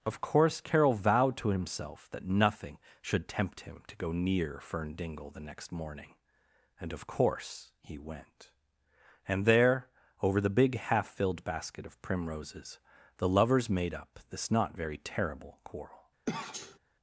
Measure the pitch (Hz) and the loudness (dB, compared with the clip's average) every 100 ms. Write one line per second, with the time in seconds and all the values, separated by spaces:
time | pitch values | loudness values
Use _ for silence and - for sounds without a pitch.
0 | - - - 151 160 - - 160 147 110 | -6 -6 0 4 4 2 0 4 4 4
1 | 101 113 135 - 107 95 85 - 76 73 | 4 4 4 2 0 0 -2 -6 -10 -12
2 | - 71 80 98 104 - 76 73 - - | -12 -10 0 4 4 2 -14 -14 -20 -16
3 | - 95 - - 95 - - - - - | -2 -2 -2 -2 -2 -4 -14 -14 -18 -8
4 | 82 85 90 95 78 69 - 82 78 76 | -4 0 2 2 0 -6 -8 -6 -6 -6
5 | 85 76 73 73 76 73 - 85 78 73 | -8 -8 -12 -12 -12 -14 -10 -6 -6 -10
6 | 69 _ _ _ _ _ _ _ 82 80 | -16 _ _ _ _ _ _ _ -10 -10
7 | - - 120 - - - - _ - 76 | -10 2 2 2 -10 -16 -18 _ -14 -12
8 | 76 76 - _ - _ _ _ _ _ | -10 -12 -14 _ -20 _ _ _ _ _
9 | _ _ - 98 104 113 123 131 - _ | _ _ -2 2 6 8 6 4 -4 _
10 | _ _ 98 98 98 101 131 120 - 113 | _ _ 2 4 4 4 4 2 0 0
11 | - - 95 85 - 80 - - - _ | 0 -2 -2 -2 -6 -8 -10 -14 -16 _
12 | - 92 82 78 76 90 - - _ _ | -4 -2 -2 -6 -10 -14 -16 -20 _ _
13 | _ _ 92 98 117 131 110 90 87 78 | _ _ 2 4 6 4 2 -2 -2 -6
14 | - - - - - 113 101 - 80 76 | -12 -20 -14 -10 0 2 2 -4 -6 -6
15 | - - 87 69 71 - - 80 - - | -6 -2 -2 -4 -14 -18 -12 -12 -12 -18
16 | _ _ - - - - - - _ _ | _ _ -8 -6 -8 -12 -16 -20 _ _